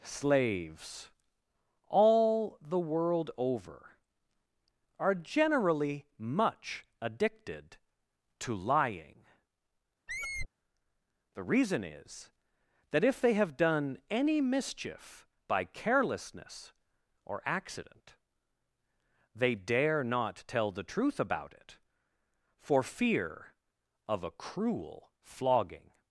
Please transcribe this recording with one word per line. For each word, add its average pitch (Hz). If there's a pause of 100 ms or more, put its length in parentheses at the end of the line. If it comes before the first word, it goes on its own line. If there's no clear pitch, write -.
Slaves, 107 (760)
all 220
the 156
world 165
over, 104 (960)
are 185
generally 170 (100)
much 147 (140)
addicted 110 (600)
to 117
lying. 113 (2000)
The 98
reason 180
is, - (640)
that 156
if 262
they 240
have 196
done 151 (140)
any 294
mischief - (220)
by 95
carelessness 151 (500)
or -
accident, - (1160)
they 123
dare 127
not 117
tell 110
the 95
truth 254
about 82
it - (800)
for 135
fear 123 (520)
of 104
a 85
cruel - (120)
flogging. 104 (200)